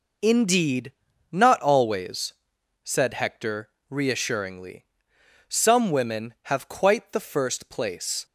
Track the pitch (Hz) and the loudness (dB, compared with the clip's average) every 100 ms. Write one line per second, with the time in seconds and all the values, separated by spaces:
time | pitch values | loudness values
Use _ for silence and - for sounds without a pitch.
0 | _ _ 208 240 208 185 156 127 123 _ | _ _ 2 4 4 2 2 -2 -6 _
1 | _ _ _ 170 247 - 143 139 117 98 | _ _ _ 2 4 4 4 4 4 0
2 | 90 - - _ _ _ _ _ - - | -4 -8 -10 _ _ _ _ _ -6 -2
3 | 127 - 113 _ 113 107 107 _ _ 135 | -2 -2 -6 _ -6 -6 -12 _ _ -4
4 | 139 117 - 113 95 92 92 - _ _ | -2 -2 -2 -4 -4 -10 -14 -16 _ _
5 | _ _ _ _ _ - 220 247 220 143 | _ _ _ _ _ 0 4 4 4 0
6 | 120 110 113 _ - 135 - - 190 226 | -2 -6 -8 _ -4 -4 -4 0 2 2
7 | _ 220 - 147 127 - - - 110 87 | _ -8 -4 -4 -2 -6 -10 -6 -6 -6
8 | - - - | -8 -8 -8